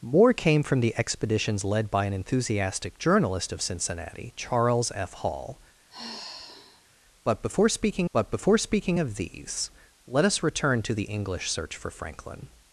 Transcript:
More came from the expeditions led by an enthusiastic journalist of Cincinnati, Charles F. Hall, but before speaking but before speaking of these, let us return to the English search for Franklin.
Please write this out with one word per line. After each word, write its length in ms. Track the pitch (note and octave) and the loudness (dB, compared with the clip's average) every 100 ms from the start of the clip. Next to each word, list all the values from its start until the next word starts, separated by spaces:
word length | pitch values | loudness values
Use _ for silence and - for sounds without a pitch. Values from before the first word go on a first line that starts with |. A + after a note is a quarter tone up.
More 300 | A#2+ D3+ A#3+ | 4 8 8
came 300 | A#3 E3+ D3+ | 6 4 4
from 160 | - C3+ | 4 2
the 160 | A#2+ - | 2 0
expeditions 640 | - - A2 G#2+ - G2+ | -2 -2 0 0 0 -2
led 280 | G2 G#2 G#2+ | 0 0 0
by 140 | G2+ | 0
an 80 | G2+ | 0
enthusiastic 840 | G2 - C3 A#2+ G#2 F#2+ - F#2+ - | -2 -2 -2 0 0 0 -4 -10 -4
journalist 560 | D#3+ G#3 A#2 F#2 - | 2 4 2 -2 -4
of 80 | F2 | -6
Cincinnati, 720 | - F2 - E2+ E2 - B2 | -6 -4 -4 -6 -10 -12 -14
Charles 560 | - - B2 A#2+ A#2+ A#2 | -12 -2 2 4 2 0
F. 180 | G2+ F#2 | -4 -8
Hall, 480 | - G2+ C#2 - - - _ _ - A#3 G#3+ - - - - - - _ _ _ _ | -6 -6 -6 -10 -14 -20 _ _ -16 -14 -14 -14 -16 -18 -20 -20 -20 _ _ _ _
but 180 | - G#2+ | -2 -2
before 280 | A2+ - G#3+ | -2 2 2
speaking 400 | - G#3+ - F3 | 2 -2 0 0
but 180 | A#2+ G#2 | 0 0
before 280 | A2 - G#3+ | 0 4 4
speaking 400 | - G#3+ - F3 | 2 -2 0 0
of 180 | C#3+ G2+ | -2 -4
these, 540 | F#2 - - - - - - _ - | -6 -8 -10 -8 -8 -10 -20 _ -2
let 200 | B2+ G3 | 2 4
us 160 | - | 2
return 400 | D#3+ - D3 A#2+ | 0 0 2 2
to 120 | G#2 | 0
the 100 | G#2+ | -2
English 460 | F#2+ G#2 G2 F2+ - | -2 -4 -4 -4 -4
search 240 | - D#2+ | -6 -6
for 160 | - - | -8 -10
Franklin. 580 | - E2 - - - C#3 - _ | -8 -12 -10 -14 -14 -16 -20 _